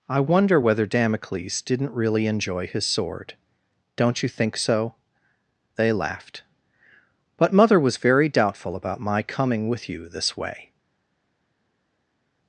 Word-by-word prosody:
I 135 +1 0
wonder 175 +4 +4
whether 110 -4 +2
Damocles 105 -4 -2
didn't 135 +2 -3
really 110 -2 0
enjoy 100 -4 -3
his - - -3
sword, - - -3 0.6
don't 120 0 +1
you 135 - 0
think 115 -3 -3
so?" 115 -1 0 0.8
They 115 0 +2
laughed. 100 -4 -6 0.9
"But 170 +3 +3
mother 210 +1 +7
was 130 -8 +1
very 130 +5 +4
doubtful 115 -9 0
about - - -7
my 105 +1 -1
coming 115 -3 -2
with 120 -1 -5
you 85 0 -10
this - - -3
way. - - -9
115 Hz, 130 wpm, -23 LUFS, 110-135 Hz, 0.9 s, mother